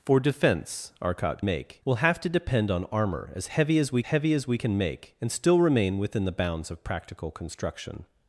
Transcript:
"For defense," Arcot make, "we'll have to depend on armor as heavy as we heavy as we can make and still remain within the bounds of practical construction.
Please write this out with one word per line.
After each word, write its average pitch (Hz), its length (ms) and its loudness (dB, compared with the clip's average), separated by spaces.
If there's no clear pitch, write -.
"For 135 160 4
defense," 131 800 0
Arcot 87 460 -2
make, 85 400 -4
"we'll 123 180 0
have 170 180 2
to 185 80 -4
depend 123 400 2
on 92 180 0
armor 104 460 -2
as - 140 -8
heavy 156 320 2
as 143 140 0
we 123 100 2
heavy 156 320 0
as 143 140 -2
we 120 100 0
can 107 220 0
make 82 420 -2
and 117 100 -4
still 175 300 4
remain 113 380 4
within 101 260 -2
the 92 80 0
bounds 82 400 -4
of 82 120 -12
practical - 480 -8
construction. - 720 -8